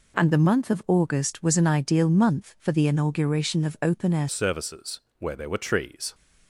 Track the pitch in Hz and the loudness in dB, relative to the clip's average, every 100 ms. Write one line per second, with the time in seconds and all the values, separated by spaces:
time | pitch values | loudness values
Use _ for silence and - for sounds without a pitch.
0 | _ - 170 156 165 247 247 208 - 180 | _ 0 2 4 4 4 0 -4 0 0
1 | 165 143 139 - 170 165 170 151 143 160 | 2 -2 -4 -4 -2 2 2 0 0 2
2 | 165 175 233 139 - _ - 156 147 147 | 4 4 2 0 -6 _ -2 0 2 2
3 | 151 151 147 151 147 170 156 - 165 170 | -2 -2 -2 -2 -2 -2 -4 -2 -2 0
4 | 185 165 143 - 98 80 - - - - | 0 0 -2 -2 -2 -2 -8 -12 -14 -16
5 | _ _ 85 71 73 90 - 98 65 - | _ _ -8 -8 -8 -8 -2 -4 -4 -12
6 | - - _ _ | -14 -14 _ _